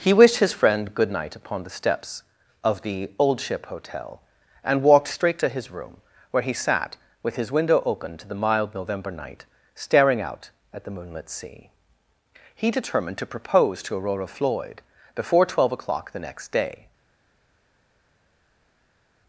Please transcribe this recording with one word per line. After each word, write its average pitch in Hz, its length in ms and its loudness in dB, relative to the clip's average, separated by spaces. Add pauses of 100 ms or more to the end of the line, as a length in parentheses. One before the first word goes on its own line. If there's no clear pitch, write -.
He 190 120 4
wished 233 240 10
his 190 140 2
friend 107 440 2
good 110 160 2
night 80 240 -6
upon - 260 -8
the 87 160 -12
steps - 460 -4 (400)
of 101 180 0
the 98 380 -6
Old 139 200 2
Ship - 280 -6
Hotel, - 560 -12 (400)
and 139 180 0
walked 143 260 8
straight 170 300 0
to 143 120 0
his 120 200 -8
room, 78 280 -12 (340)
where 127 100 0
he 123 120 -4
sat - 440 -2 (240)
with 117 140 -4
his 113 160 -4
window 160 340 2
open 85 320 -4
to - 100 -18
the 101 140 -8
mild 107 320 0
November 98 380 -6
night, 73 340 -14 (300)
staring 139 440 4
out 73 300 -10 (240)
at 104 120 -14
the 104 60 -10
moonlit 87 380 -12
sea. - 400 -14 (880)
He 226 160 0
determined 104 480 -2
to - 80 -6
propose 117 560 2
to 104 140 -4
Aurora 98 280 -2
Floyd 95 560 -6 (320)
before 170 320 2
twelve 131 260 0
o'clock 87 420 -8
the 87 120 -8
next - 260 -14
day. - 360 -4 (2500)